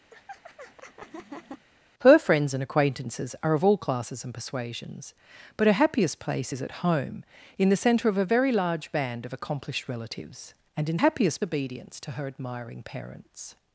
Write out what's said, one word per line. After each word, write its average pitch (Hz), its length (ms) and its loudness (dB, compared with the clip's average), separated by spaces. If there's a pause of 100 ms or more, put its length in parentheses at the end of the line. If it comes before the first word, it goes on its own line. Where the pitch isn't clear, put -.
(2000)
Her 285 180 10
friends 147 340 2
and 135 100 -2
acquaintances 139 800 0
are 156 100 2
of 151 120 2
all 202 120 6
classes 123 480 -6
and 123 80 -10
persuasions, 120 840 -10 (420)
but 214 100 4
her 208 60 8
happiest 214 460 2
place 139 340 -4
is 127 120 -6
at - 200 -8
home, 147 420 0 (340)
in 190 100 4
the 196 80 6
centre 240 320 4
of 190 80 2
a 196 80 2
very 247 280 2
large 175 380 -2
band 123 340 -2
of 127 80 -8
accomplished - 560 -6
relatives, - 680 -10 (220)
and 151 120 -2
in 165 100 -2
happiest 220 460 2
obedience 139 580 -6
to - 120 -10
her 139 140 -6
admiring 123 560 -10
parents." - 760 -14 (180)